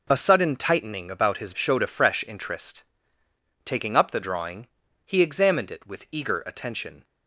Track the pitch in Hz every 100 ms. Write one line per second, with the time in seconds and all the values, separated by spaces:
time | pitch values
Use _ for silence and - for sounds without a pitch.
0 | _ 139 - 190 170 131 - 170 107 101
1 | 87 92 107 98 101 - - 131 104 -
2 | 120 - - 104 - 82 - - _ _
3 | _ _ _ _ _ _ - 127 107 123
4 | 175 113 95 90 85 92 120 _ _ _
5 | _ 190 170 147 196 160 95 82 98 95
6 | - 156 135 87 - - 123 110 82 71
7 | _ _